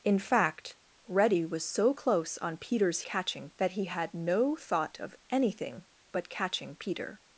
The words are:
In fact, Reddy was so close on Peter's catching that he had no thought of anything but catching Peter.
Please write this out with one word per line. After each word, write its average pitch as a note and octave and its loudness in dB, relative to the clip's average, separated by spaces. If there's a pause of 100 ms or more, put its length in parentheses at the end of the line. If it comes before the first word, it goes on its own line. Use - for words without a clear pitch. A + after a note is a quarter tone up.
In G3+ 6
fact, F#3+ 0 (300)
Reddy F#3+ 4
was D#3+ -4
so A#3 4
close G3 0
on E3 -4
Peter's G3+ 0
catching D3+ -4
that F#3 0
he F#3+ -2
had E3+ -4
no F#3+ 2
thought - -2
of - -10 (140)
anything F#3 0 (280)
but F3+ -4
catching D3+ -6
Peter. - -6 (180)